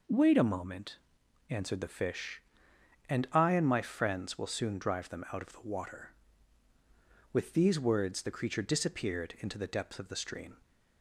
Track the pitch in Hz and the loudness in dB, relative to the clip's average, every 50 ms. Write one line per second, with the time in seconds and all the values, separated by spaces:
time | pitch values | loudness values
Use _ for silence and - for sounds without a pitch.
0 | _ - 214 240 302 320 311 240 135 110 95 92 87 92 90 98 101 - - _ | _ 0 4 6 8 8 8 8 6 4 2 0 -4 -6 -8 -8 -10 -12 -14 _
1 | _ _ _ _ _ _ _ _ _ - 131 104 95 - 107 92 95 85 - - | _ _ _ _ _ _ _ _ _ -4 -4 -4 -2 -2 -2 -4 -4 -8 -4 -2
2 | 95 90 87 - - - - - _ _ _ _ _ _ _ _ _ _ _ _ | -2 -2 -2 -6 -8 -10 -12 -14 _ _ _ _ _ _ _ _ _ _ _ _
3 | _ - 147 123 127 - - 160 165 170 180 180 160 139 123 117 110 - - - | _ -2 0 0 0 2 4 4 6 6 4 4 4 4 4 2 0 -4 -2 0
4 | 117 104 95 92 98 98 - - 104 - - - 120 110 101 92 - 110 92 90 | 0 0 0 -2 -4 -8 -6 -8 -6 -6 -4 -4 -2 -2 -2 -2 -2 -2 -2 -2
5 | 87 - 87 85 87 - - 95 92 - - - - 107 104 92 90 - - - | -4 -8 -10 -10 -8 -8 -8 -8 -8 -10 -16 -14 -8 -6 -6 -6 -6 -8 -12 -16
6 | - - - _ _ _ _ _ _ _ _ _ _ _ _ _ _ _ _ _ | -18 -20 -20 _ _ _ _ _ _ _ _ _ _ _ _ _ _ _ _ _
7 | _ _ - - _ _ - 123 - - - 165 175 202 190 156 131 117 110 104 | _ _ -20 -20 _ _ -2 -2 -2 2 2 4 4 6 4 4 2 2 4 4
8 | 98 92 95 - - 107 - - - 113 - - 101 - 151 156 - 165 - - | 2 0 -2 -4 -6 -6 -4 -4 -4 -2 -2 -4 -2 0 -2 0 0 -4 -4 -2
9 | - 104 87 87 85 - - - - 101 - 104 98 - - 107 95 - - - | -4 -2 -2 -2 -4 -6 -8 -8 -8 -8 -4 -6 -6 -4 -4 -4 -4 -4 -12 -14
10 | 95 92 98 - - - - - - - - - _ _ _ _ _ _ _ _ | -12 -10 -8 -8 -8 -8 -10 -12 -12 -14 -18 -20 _ _ _ _ _ _ _ _